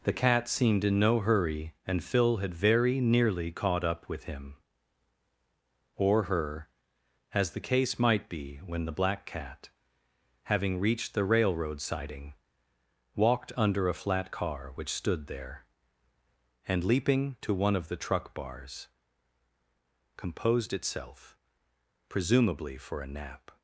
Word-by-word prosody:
The - - +1
cat 120 -1 +3
seemed 110 -6 +3
in 100 -1 +3
no 110 +3 +5
hurry, 80 -8 0
and 90 -2 -1
Phil 120 -2 +3
had 95 -3 -4
very 120 +8 +4
nearly 115 -9 +3
caught 90 0 -1
up 85 0 -2
with - - -6
him 70 -1 -10 1.4
or 100 +3 +3
her, 80 -4 -3 0.6
as 100 -4 +1
the - - -6
case 130 -1 +1
might 115 -4 +3
be 70 -4 -8
when 85 -2 -4
the 80 -2 -7
black 95 +2 0
cat, 70 -6 -10 0.7
having 100 -3 0
reached 110 +4 0
the 105 - +1
railroad 95 -8 +2
siding, 75 -2 -6 0.8
walked 120 +4 +2
under 100 -5 +2
a 90 - -1
flat 95 -1 -2
car 75 -7 -6
which - - -4
stood 75 -4 -2
there, 65 -1 -11 1.0
and 90 -2 0
leaping 135 +4 +2
to 105 - -1
one 100 +1 +2
of 85 -3 -5
the - - -5
truck - - -3
bars, 65 +1 -10 1.3
composed 115 +5 -1
itself, - - -6 0.7
presumably 100 - +2
for 70 - -8
a 70 - -9
nap. 70 -1 -12
95 Hz, 135 wpm, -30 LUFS, 80-115 Hz, 1.4 s, no